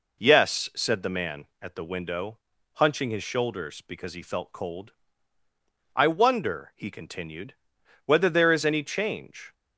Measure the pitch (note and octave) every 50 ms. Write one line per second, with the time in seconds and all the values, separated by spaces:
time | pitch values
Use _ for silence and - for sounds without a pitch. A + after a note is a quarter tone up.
0 | _ _ _ _ F#2+ C3 D3+ C#3 G#2 - - - - - _ - - - A2+ G2
1 | F#2 F#2+ F#2 F2+ F2 E2 D2 C#2+ D2 _ _ _ G2+ F#2 _ F#2+ E2 D#2+ F#2 F2+
2 | F2 E2 F2 F2 F#2+ G#2+ A2+ _ _ _ _ _ _ _ _ - D3+ D#3 C#3+ -
3 | C#3+ A#2+ A2 G2+ - - - B2+ A#2+ A#2+ G2 F#2+ D#2+ D2+ - - _ - F2+ -
4 | - F2+ D#2+ F2 E2 - - F2+ - _ - - G2 F2 E2+ F2+ G2+ A2 _ _
5 | _ _ _ _ _ _ _ _ _ _ _ _ _ _ _ _ _ _ _ B2+
6 | C#3+ D#3+ E3 E3+ A3+ B3+ C4 A3+ D3 G#2 E2 C#2 C#2+ - _ _ A2+ G#2 - -
7 | E2 - - F#2+ E2+ D#2+ D#2+ E2 G2+ C3 _ _ _ _ _ _ _ _ _ _
8 | _ - D3 E3+ F#3 F3+ D#3 E3+ E3+ E3 D#3+ D3+ D3 D3+ D#3 D3+ C#3+ - - -
9 | G#3 G#3+ C#3 E2 C2 - _ - - - _ _ _ _ _